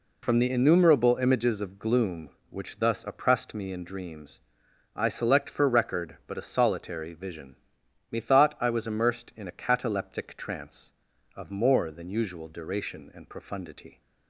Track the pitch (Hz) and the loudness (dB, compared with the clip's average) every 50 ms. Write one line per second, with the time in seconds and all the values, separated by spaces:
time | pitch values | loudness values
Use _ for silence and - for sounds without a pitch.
0 | _ _ _ _ - - 117 120 120 123 131 123 127 147 165 185 180 170 151 120 | _ _ _ _ 0 2 2 4 2 2 2 4 6 6 6 8 8 6 6 6
1 | 117 120 123 123 127 127 131 113 110 123 110 101 104 90 95 101 - 113 117 127 | 6 4 4 4 4 4 4 4 4 0 0 0 -4 -8 -8 -6 0 2 2 2
2 | 117 95 87 82 80 82 _ _ _ _ - 95 95 - - - 110 117 104 - | 2 0 -2 -6 -10 -12 _ _ _ _ -10 -8 -8 -8 -4 0 0 0 0 0
3 | - 104 - - - 127 127 - - - - 107 98 95 95 90 87 87 95 95 | -6 -12 -12 0 2 2 2 2 0 -10 -8 -8 -6 -6 -6 -8 -8 -8 -8 -8
4 | 92 87 80 78 76 - - _ _ _ _ _ _ _ _ _ _ _ _ - | -8 -8 -10 -12 -14 -16 -20 _ _ _ _ _ _ _ _ _ _ _ _ -2
5 | 107 117 - - 120 117 131 143 - - - - 143 135 117 117 110 - 95 90 | -2 -2 0 0 2 4 4 2 2 -2 -2 0 0 4 4 2 2 0 -4 -6
6 | 85 78 - - _ - 98 98 - - - - 123 113 95 87 - - 87 80 | -6 -6 -12 -20 _ -10 -10 -10 -10 -4 0 2 2 2 2 -2 -6 -8 -8 -8
7 | 80 82 85 80 92 95 82 78 69 67 69 _ _ _ _ _ _ _ _ _ | -8 -8 -10 -8 -8 -8 -8 -10 -14 -16 -18 _ _ _ _ _ _ _ _ _
8 | _ _ - 113 - - 135 135 147 147 - _ 120 120 117 117 107 113 107 110 | _ _ -6 -6 0 4 6 6 6 4 2 _ -2 -2 -2 -2 -2 -2 -2 2
9 | 117 120 117 - - - _ - 104 92 - - - - 123 - - 117 104 98 | 0 0 0 -2 -16 -18 _ -12 -12 -12 -12 -8 0 0 0 0 0 -2 -2 -2
10 | - _ - 110 - - - - - - 95 76 71 76 - - - - _ _ | -4 _ -8 -8 -8 -8 -14 -12 -8 -8 -8 -8 -10 -14 -16 -20 -20 -20 _ _
11 | _ _ _ _ _ _ _ 98 92 82 98 98 113 131 135 113 90 80 76 82 | _ _ _ _ _ _ _ -14 -10 -8 -4 0 2 4 4 2 0 -2 -8 -10
12 | 85 90 98 113 113 95 90 82 80 78 80 85 80 82 95 104 - - - 80 | -10 -4 -2 -2 -2 -2 -6 -10 -12 -12 -10 -10 -6 -4 -4 -4 -4 -6 -12 -12
13 | 73 - - 85 76 _ - 92 - - 101 98 90 - 76 - - 78 - _ | -16 -16 -18 -18 -18 _ -14 -14 -10 -8 -8 -8 -8 -10 -14 -16 -18 -20 -20 _
14 | _ _ _ _ _ | _ _ _ _ _